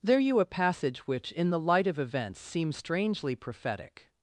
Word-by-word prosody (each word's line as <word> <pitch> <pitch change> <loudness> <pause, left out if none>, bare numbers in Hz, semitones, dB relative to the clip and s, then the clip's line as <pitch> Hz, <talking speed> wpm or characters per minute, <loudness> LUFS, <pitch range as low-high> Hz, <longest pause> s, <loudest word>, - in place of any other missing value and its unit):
There 250 +5 +6
you 265 -4 +4
a 190 - +5
passage 175 -9 -1
which, 130 -2 -3
in 175 +2 +1
the 170 - +1
light 175 +4 +4
of 180 -6 0
events, 125 -7 -4
seems 160 -4 -3
strangely 170 -5 -1
prophetic. 120 -6 -8
170 Hz, 185 wpm, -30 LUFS, 135-185 Hz, -, There